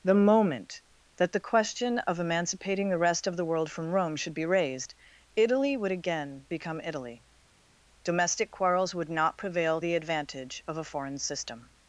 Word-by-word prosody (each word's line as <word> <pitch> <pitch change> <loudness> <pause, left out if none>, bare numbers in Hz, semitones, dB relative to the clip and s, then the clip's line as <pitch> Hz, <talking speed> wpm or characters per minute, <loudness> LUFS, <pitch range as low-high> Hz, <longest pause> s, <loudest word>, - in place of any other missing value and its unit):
The 190 +1 +6
moment 205 - +5 0.4
that 180 -1 +3
the 205 - +1
question 230 +3 +1
of 180 -6 -2
emancipating 185 +3 0
the 180 - +2
rest 175 +2 +2
of 185 -2 -2
the 180 - -1
world 160 -1 0
from 165 +1 -6
Rome 180 -5 +1
should 165 +2 -4
be 160 +1 -3
raised, 140 -9 0 0.4
Italy 260 +5 +4
would 200 -5 -2
again 150 -7 -4
become 160 -1 -6
Italy; 130 -8 -8 0.8
domestic 175 +4 +2
quarrels 185 -1 +2
would 170 -2 -5
not 160 -1 +1
prevail 170 -5 0
the 170 0 0
advantage 150 -5 -4
of 160 - -5
a 160 - -5
foreign 140 -2 -7
system. 125 -4 -5
170 Hz, 165 wpm, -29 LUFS, 155-190 Hz, 0.8 s, The